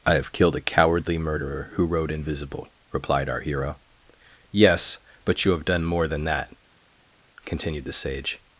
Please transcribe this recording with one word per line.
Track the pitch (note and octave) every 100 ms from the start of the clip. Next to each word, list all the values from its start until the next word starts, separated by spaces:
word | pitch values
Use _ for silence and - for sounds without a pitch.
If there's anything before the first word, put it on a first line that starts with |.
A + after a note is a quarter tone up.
"I | -
have | D#2 C#2
killed | - F2
a | C#2+
cowardly | - - D#2+ E2+ D#2+ E2
murderer | D#2 D2+ C#2+ C#2 C2+
who | -
rode | E2+ E2 D#2
invisible," | D#2 D2+ D2 D2 D2 - _ _
replied | C#2 - C#2 C#2
our | B1+
hero. | C#2+ C#2+ C#2 - _ _ - _ - - _
"Yes, | G2+ G2+ E2+ - - _ -
but | - F2+
you | G2
have | F2
done | D#2 F2
more | E2+ E2+ D#2+
than | D2+
that," | D#2 D2 - - _ _ _ _ _ _ _ -
continued | - E2+ E2+ D2+
the | C2
Sage. | - - C2+ C2 - _